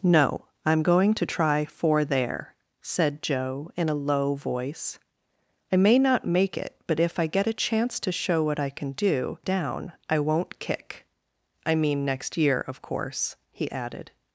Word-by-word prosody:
"No, 160 -6 +4 0.2
I'm 155 0 +4
going 180 +6 +5
to 175 -5 -1
try 150 -2 +2
for 155 0 +2
there," 135 -4 -2 0.3
said 150 -3 0
Joe 135 +2 -2
in 170 -2 0
a 155 - +1
low 140 -1 +1
voice. 140 +1 -4 0.7
"I - - +4
may 205 +7 +7
not 260 -2 +4
make 185 +2 +2
it, - - -6
but 160 -2 +1
if 170 +1 +1
I 165 - +2
get 195 +5 +1
a 225 - +1
chance 230 +2 0
to 185 - -2
show 175 -2 +1
what 150 -1 -1
I 140 -1 -1
can 140 0 -6
do, 135 -4 0
down, 180 -2 -3
I 155 -1 +2
won't 155 +4 -1
kick. - - -6 0.6
I 160 - +2
mean 145 -3 +1
next 135 +4 -3
year, 145 -5 +3
of 130 - -9
course," - - -3 0.2
he - - -4
added. - - -7
155 Hz, 175 wpm, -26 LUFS, 140-180 Hz, 0.7 s, may